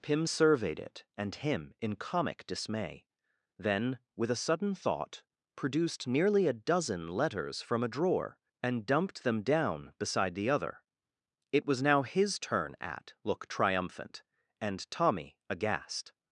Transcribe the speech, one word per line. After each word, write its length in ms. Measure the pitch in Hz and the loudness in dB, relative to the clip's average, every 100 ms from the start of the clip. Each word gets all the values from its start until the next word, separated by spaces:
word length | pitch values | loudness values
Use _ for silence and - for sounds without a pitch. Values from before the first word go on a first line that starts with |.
Pym 260 | - 151 | 2 2
surveyed 540 | 160 - 156 143 95 76 | 2 4 6 6 2 -4
it 260 | - - _ - | -8 -14 _ -6
and 180 | 104 - | -6 -2
him 380 | 147 110 71 _ | -2 -2 -4 _
in 160 | 110 101 | -4 -4
comic 500 | - 175 120 - - | -2 -2 -2 -4 -8
dismay, 600 | 92 - 110 87 69 _ _ _ _ _ - | -8 -4 -4 -4 -8 _ _ _ _ _ -4
then 420 | 104 98 123 131 _ - | 0 2 0 -4 _ -4
with 140 | 113 | -2
a 60 | 120 | 0
sudden 380 | - 165 202 | 0 0 0
thought 500 | 190 120 76 - - _ _ _ - | -2 -2 -2 -4 -10 _ _ _ -6
produced 500 | 143 143 170 - 127 | -2 0 -2 -4 -2
nearly 400 | 131 196 202 170 | 2 4 4 2
a 60 | |
dozen 560 | 117 127 180 156 90 82 | 0 0 0 0 -4 -2
letters 520 | 92 147 98 71 - | 0 0 0 -6 -8
from 220 | - 117 | -2 0
a 40 | 120 | 0
drawer, 520 | 123 180 113 - - _ _ | 0 0 2 -2 -10 _ _
and 220 | 123 123 104 | -2 -2 2
dumped 380 | 143 196 - | 2 2 -2
them 180 | 127 113 | 0 0
down 520 | 104 156 131 78 71 _ | 2 2 2 -2 -8 _
beside 380 | 104 117 95 90 | -2 0 0 0
the 140 | 107 | 0
other. 340 | 139 85 - _ _ _ _ _ _ _ | 0 -2 -8 _ _ _ _ _ _ _
It 140 | 143 - | 0 2
was 160 | 127 | 2
now 220 | 143 143 | 6 4
his 360 | 131 185 202 185 | 4 2 2 0
turn 360 | - 104 73 67 | -2 0 -2 -6
at 340 | 87 67 - - | -10 -10 -14 -8
look 240 | 104 90 - | -4 -4 -4
triumphant 760 | - 104 92 92 - - - _ _ _ _ | 0 2 2 -2 -8 -14 -14 _ _ _ _
and 280 | 107 95 - | -4 -4 -8
Tommy 480 | - 165 98 71 _ _ | 0 2 2 -8 _ _
aghast. 600 | 92 107 87 - - - _ _ | -2 0 -2 -4 -12 -12 _ _